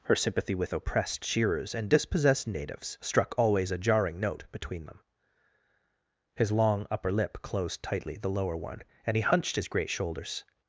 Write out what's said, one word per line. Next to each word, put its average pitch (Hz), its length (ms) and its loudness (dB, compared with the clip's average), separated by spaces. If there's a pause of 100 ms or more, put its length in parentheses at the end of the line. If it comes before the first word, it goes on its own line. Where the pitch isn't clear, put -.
Her 113 120 6
sympathy 101 400 0
with 90 180 0
oppressed - 500 -2
shearers 95 520 0
and 110 140 -4
dispossessed 147 580 4
natives 78 540 -6
struck - 360 0
always 98 340 4
a 90 60 0
jarring 95 420 2
note 101 320 -4
between 82 340 -8
them. - 140 -16 (1400)
His 104 160 2
long 107 380 2
upper 95 220 -2
lip 101 300 -2
closed 92 420 -4
tightly 76 320 -4
the 98 140 -4
lower 95 260 0
one, - 280 -8 (220)
and 110 120 2
he 110 40 2
hunched - 340 2
his 92 120 0
great 85 220 -2
shoulders. - 560 -4 (220)